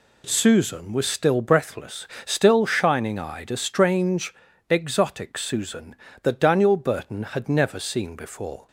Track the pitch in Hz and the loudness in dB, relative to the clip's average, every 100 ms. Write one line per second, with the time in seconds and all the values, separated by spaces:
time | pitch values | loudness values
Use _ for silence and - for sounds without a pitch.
0 | _ _ - - 226 220 - 82 92 120 | _ _ -4 2 6 4 2 -8 -6 -4
1 | 135 - 156 123 117 160 - - - - | -4 0 0 0 4 2 2 -16 -14 -16
2 | - - - - 202 226 214 - 175 139 | -16 -16 -8 4 6 6 2 2 2 2
3 | 110 104 78 82 87 123 - - 185 185 | 0 -4 -8 -10 -8 -8 -4 2 4 4
4 | 180 180 - _ _ _ _ 165 160 - | 0 -2 -4 _ _ _ _ 0 0 0
5 | 175 - 87 - - 113 98 82 82 - | 0 -2 -12 -10 -4 -4 -6 -12 -16 -20
6 | - - 135 120 156 175 202 190 135 95 | -20 -4 -4 2 2 4 4 2 0 -4
7 | - 101 107 139 - 147 135 95 - 120 | -6 -10 -6 -8 -2 0 0 -4 -6 -6
8 | 87 82 76 - 90 69 _ | -6 -12 -16 -12 -12 -12 _